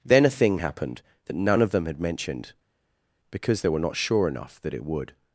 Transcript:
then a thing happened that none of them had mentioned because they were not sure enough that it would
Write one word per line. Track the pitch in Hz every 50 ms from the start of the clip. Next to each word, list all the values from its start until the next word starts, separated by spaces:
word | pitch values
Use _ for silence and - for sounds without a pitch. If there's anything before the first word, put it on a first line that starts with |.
| _
then | 113 123 135 143
a | 139
thing | 131 - 123 104 98
happened | 85 85 76 - - 76 65 60 - _ _ _ _ _
that | - -
none | 85 98 104 101 113
of | 117 98
them | - 95 82
had | 82 76 71
mentioned | 85 85 80 - - - 71 62 50 - - _ _ _ _ _ _ _ _ _ _ _ _ _ _ _
because | - 98 - - 113 98
they | - 90
were | 78 78
not | 82 80 -
sure | - - - 113 107 95
enough | 80 67 58 57 - - _
that | - 78 65
it | 58 55
would | 76 80 76 65 - - _ _ _